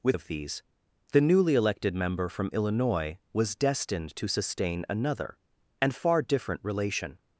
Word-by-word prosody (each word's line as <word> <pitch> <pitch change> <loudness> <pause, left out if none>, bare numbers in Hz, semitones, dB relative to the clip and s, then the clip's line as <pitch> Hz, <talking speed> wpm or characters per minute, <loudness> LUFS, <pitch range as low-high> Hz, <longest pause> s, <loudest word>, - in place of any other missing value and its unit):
With 130 +1 +3
of 80 -9 -7
these 75 -3 -6 0.5
the 145 - +8
newly 170 -1 +6
elected 105 -4 +2
member 90 -1 -1
from 100 -1 -4
Illinois 105 -6 0
was 110 -1 0
destined 105 - -1
to - - -4
sustain 85 -1 -1
another, 125 +8 -3 0.4
and 135 -1 +3
far 170 -2 +3
different 140 -6 -2
relation. 100 -1 -3
105 Hz, 145 wpm, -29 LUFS, 90-135 Hz, 0.5 s, the